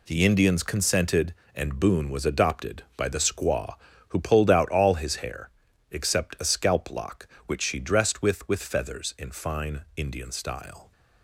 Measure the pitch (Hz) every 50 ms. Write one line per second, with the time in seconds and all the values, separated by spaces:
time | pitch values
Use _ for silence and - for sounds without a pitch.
0 | _ - 82 82 90 101 107 95 95 95 90 85 - - - 104 95 - - 95
1 | 87 - - 82 76 85 87 _ _ _ _ - 73 76 71 69 90 104 95 80
2 | 73 69 67 - 73 78 71 - 101 80 78 - - 58 - - - _ _ -
3 | 67 65 - - - - - - - 82 76 58 50 - - _ - - _ _
4 | _ _ - 92 - - 113 110 107 101 95 85 78 - 85 92 98 98 90 76
5 | 76 69 - - - 58 50 - - _ _ _ _ _ _ _ _ _ - 76
6 | 71 - - 90 87 _ - _ - - - - - 98 90 82 - - - 60
7 | 53 - - _ - _ - - _ - 73 67 - - - 69 64 73 98 107
8 | 110 - - - - 104 95 - - - 101 92 - - - 67 62 71 67 -
9 | - - - - 76 65 - - - 80 78 76 76 76 73 69 - _ _ -
10 | 76 69 64 64 62 62 - - - - 64 69 58 - - - - _ _ _
11 | _ _ _ _